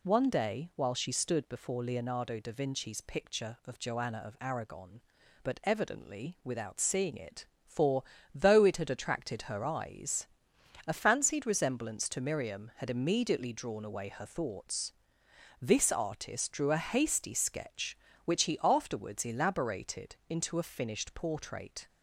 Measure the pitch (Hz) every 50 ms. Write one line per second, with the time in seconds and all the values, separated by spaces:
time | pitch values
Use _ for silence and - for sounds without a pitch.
0 | _ 180 202 240 269 262 214 147 110 107 104 120 160 175 _ - 139 123 123 -
1 | - - 123 - - - 175 156 135 _ 123 - - - 127 123 123 120 123 123
2 | 120 123 123 123 123 120 117 110 - 117 107 127 139 135 135 - - 110 107 -
3 | - - - 156 - - - - 120 107 120 _ _ - 120 - - 120 117 117
4 | 120 120 110 110 - 107 - - 127 127 131 123 110 - - 85 92 90 98 123
5 | _ _ _ _ - - - - - 127 127 - - 190 220 214 202 - - -
6 | - - 101 101 120 165 180 _ _ 127 123 110 107 95 - - - - - 190
7 | 196 170 110 - 82 - - - - _ _ _ _ - - - 156 143 135 131
8 | - - - - - - - 139 160 196 208 220 208 190 170 - 160 - 131 -
9 | - - 131 - - - 123 107 - - 110 101 113 147 160 120 107 - - 95
10 | 98 - - - - _ _ _ _ _ _ _ - - - - - - 156 -
11 | - 214 233 285 285 - 311 302 - 233 202 - 165 135 131 120 117 110 110 104
12 | - - - 139 127 143 156 151 127 110 98 98 104 110 - - 135 123 120 120
13 | 127 160 208 240 240 220 175 - 123 123 113 - - 120 110 107 107 107 104 101
14 | 98 101 - - 104 - - - 165 127 101 87 - - - - - - _ _
15 | _ _ _ _ _ _ - - - - - _ 127 131 214 269 - - - -
16 | 110 98 104 - - - 104 104 - - - - 143 139 151 160 - - - 254
17 | 311 311 - - - - - - - - - - - - _ - - - - _
18 | _ - - _ _ - 170 - - - 151 - - 180 247 302 - - - 110
19 | 101 104 104 - - 120 113 120 156 190 190 170 135 113 98 95 107 - - 95
20 | 92 - - _ _ _ 170 170 - - - 170 165 - - - 127 113 110 -
21 | - - - - - 165 156 147 - - - 98 95 - _ - - - _ _